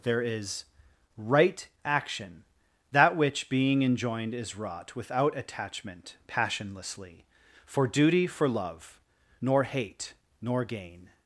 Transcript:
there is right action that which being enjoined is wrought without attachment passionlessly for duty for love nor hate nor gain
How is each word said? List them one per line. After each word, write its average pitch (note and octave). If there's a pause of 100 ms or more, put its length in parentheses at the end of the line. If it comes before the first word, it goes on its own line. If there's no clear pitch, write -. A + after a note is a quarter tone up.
there A#2+
is A2 (520)
right C#3+ (180)
action G#2 (460)
that D#3+
which C#3+
being C3+
enjoined A2+
is A2+
wrought F#2
without C3
attachment G2 (100)
passionlessly G2 (400)
for C3+
duty D#3+
for D3
love F2+ (440)
nor C3+
hate - (260)
nor B2
gain F2+ (160)